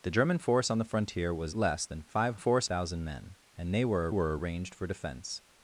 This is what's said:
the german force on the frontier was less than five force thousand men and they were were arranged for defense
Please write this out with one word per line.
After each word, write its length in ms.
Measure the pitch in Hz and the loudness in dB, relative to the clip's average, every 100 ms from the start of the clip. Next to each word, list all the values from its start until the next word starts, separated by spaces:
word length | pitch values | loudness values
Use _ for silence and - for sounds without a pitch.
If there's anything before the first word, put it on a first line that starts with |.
the 80 | 90 | 2
german 280 | 92 151 175 | 4 4 2
force 320 | - 120 - | 4 2 4
on 80 | 113 | 0
the 60 | |
frontier 460 | 113 110 104 - 87 | 2 0 0 0 0
was 240 | 82 82 110 | 0 -2 0
less 300 | 101 73 | 0 0
than 180 | - 78 | -4 -8
five 360 | 78 107 120 110 | -4 -2 -2 0
force 320 | 123 123 - | 2 2 2
thousand 380 | 90 87 85 | -2 -2 -4
men 320 | 80 71 - 92 _ - | -6 -8 -12 -18 _ -8
and 160 | 87 | -2
they 100 | 104 | 0
were 260 | 123 95 82 | 2 2 2
were 280 | 101 80 | 2 2
arranged 380 | 76 87 85 90 | 0 -2 -4 -6
for 140 | - 90 | -6 -6
defense 560 | 95 80 65 - - - _ | -4 -6 -8 -10 -12 -12 _